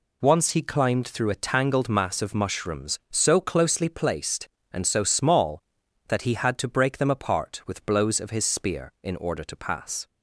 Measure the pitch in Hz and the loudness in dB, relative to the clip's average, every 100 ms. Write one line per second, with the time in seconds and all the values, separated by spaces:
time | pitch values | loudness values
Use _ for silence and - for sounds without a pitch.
0 | _ _ 131 170 - 170 - 151 127 127 | _ _ 4 4 4 -2 0 0 2 2
1 | 123 - 110 98 - 131 135 131 120 101 | -2 -2 -2 -2 0 0 2 0 2 0
2 | 92 - 101 104 101 - 90 73 73 - | 0 -4 -4 -2 -2 -2 -6 -8 -6 -10
3 | _ - - 180 - 170 165 - 165 - | _ 0 4 4 2 2 2 0 -2 -2
4 | 143 80 - - - _ _ - 92 107 | -2 -2 -4 -6 -8 _ _ -4 0 0
5 | 104 - 139 170 80 76 _ _ _ _ | 2 2 4 4 2 -4 _ _ _ _
6 | - - 127 113 127 127 123 131 131 - | -4 -2 0 0 0 -2 -2 0 0 2
7 | 139 135 - 90 - - - 92 - 104 | 0 0 0 -2 -2 -12 -10 -8 0 2
8 | 107 107 - 110 - - 98 73 64 _ | 2 0 -2 -4 -2 -2 -2 -4 -8 _
9 | 95 90 85 80 76 - - 78 - - | -8 -4 -4 -4 -8 -10 -6 -6 -6 -10
10 | - _ | -10 _